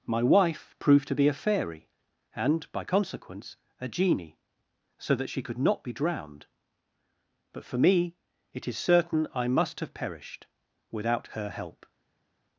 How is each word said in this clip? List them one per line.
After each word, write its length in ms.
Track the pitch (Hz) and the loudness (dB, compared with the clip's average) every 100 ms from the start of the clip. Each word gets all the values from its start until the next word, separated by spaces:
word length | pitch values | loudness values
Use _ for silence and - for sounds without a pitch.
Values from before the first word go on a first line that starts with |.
My 180 | - 113 | -2 0
wife 520 | 120 190 175 156 - _ | 4 4 4 -2 -14 _
proved 280 | - 143 - | 6 6 6
to 80 | 135 | 2
be 120 | 143 | 2
a 60 | |
fairy, 540 | 139 214 202 92 78 _ _ _ _ _ | 2 0 0 -2 -6 _ _ _ _ _
and, 320 | - 117 160 - | -2 0 0 -2
by 120 | 101 | -8
consequence, 720 | 92 196 - - - 95 - - _ _ | 0 0 0 -8 -12 -14 -14 -20 _ _
a 60 | 127 | -8
genie, 500 | 135 185 120 82 _ _ _ _ _ _ _ | 0 2 2 -2 _ _ _ _ _ _ _
so 160 | - | -2
that 160 | 123 131 | -2 0
she 120 | - | -6
could 160 | - 120 | -6 -2
not 260 | 147 - | 0 -2
be 80 | 127 | -6
drowned; 540 | 113 160 139 78 73 - _ _ _ _ _ _ _ _ _ _ | -4 -4 -4 -10 -16 -20 _ _ _ _ _ _ _ _ _ _
but 140 | - - | -16 -6
for 120 | 123 | 2
me, 380 | 156 185 175 _ _ _ _ | 4 4 0 _ _ _ _
it 140 | 131 - | -10 -8
is 100 | 113 | -6
certain 500 | - 175 165 156 156 | 4 4 4 -2 -2
I 140 | 131 123 | -2 0
must 320 | 131 170 - | 0 0 -4
have 120 | - | -10
perished, 540 | - 110 80 - - - _ _ _ _ | -6 -8 -8 -14 -18 -20 _ _ _ _
without 380 | 110 107 117 - | -4 0 -2 -2
her 220 | 117 104 | -8 -6
help. 360 | 87 87 - - _ _ _ _ _ _ | -6 -10 -12 -20 _ _ _ _ _ _